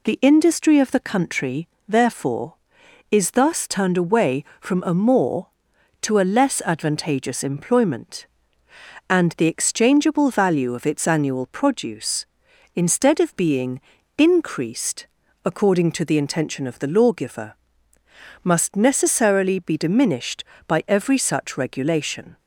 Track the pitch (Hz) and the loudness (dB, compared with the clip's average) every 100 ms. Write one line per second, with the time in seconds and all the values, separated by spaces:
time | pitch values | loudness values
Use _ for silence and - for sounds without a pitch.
0 | - 208 262 311 330 - - 294 262 277 | -4 2 6 6 4 2 4 4 4 -2
1 | - 196 170 - 131 131 170 _ - 220 | -2 -4 -2 -4 -6 -6 -10 _ -2 2
2 | 240 - 139 113 143 _ _ _ _ _ | 2 0 -4 -4 -6 _ _ _ _ _
3 | _ 214 180 - 285 - - - 190 180 | _ 0 2 2 2 0 -6 -2 0 0
4 | 175 226 160 131 - _ - 180 185 175 | 0 2 2 -2 -8 _ -4 -4 0 0
5 | 220 262 135 123 - _ _ _ _ _ | 2 2 2 -4 -8 _ _ _ _ _
6 | - 214 185 226 269 - - 165 156 151 | -2 0 2 2 0 -2 -4 -2 -2 -4
7 | - 135 - 120 139 139 - 247 214 117 | -4 -4 -4 -6 -6 -8 0 2 2 -2
8 | 113 - - _ _ _ _ - - - | -10 -20 -20 _ _ _ _ -20 -20 -20
9 | _ 185 170 - 165 - - - 226 285 | _ 0 0 2 -2 0 -6 0 4 4
10 | 311 - 285 214 190 151 127 120 147 151 | 2 0 0 0 0 0 -2 -2 -4 -2
11 | 180 160 139 131 127 - 285 254 120 110 | 0 0 0 -4 -8 -2 -2 -2 -10 -8
12 | - - - _ _ _ _ - 175 - | -8 -8 -10 _ _ _ _ -2 -2 2
13 | 269 320 339 - 170 131 127 127 _ _ | 2 2 -2 0 0 0 -2 -8 _ _
14 | _ - 320 359 - - 117 - - - | _ 2 4 4 0 -8 -8 -6 -8 -8
15 | - _ _ _ - - 202 180 170 - | -16 _ _ _ -8 0 2 4 0 -2
16 | 165 151 143 180 156 - 131 - 139 185 | 0 0 0 -4 -6 -6 -8 -6 -2 2
17 | 240 202 127 - 107 _ _ _ _ _ | 2 0 -10 -10 -14 _ _ _ _ _
18 | _ - - - 180 170 - 196 247 269 | _ -20 -20 -8 0 0 0 0 0 2
19 | 349 - 220 196 190 190 - 156 160 220 | -2 2 2 2 0 -2 -4 -2 0 2
20 | 262 123 - - - - - - - 202 | 2 0 -6 -12 -16 -20 -2 -2 0 -2
21 | 226 269 - 139 - - 127 - 135 160 | 2 -2 0 -4 -6 -6 -6 -2 -2 -2
22 | - - - - | -4 -12 -16 -20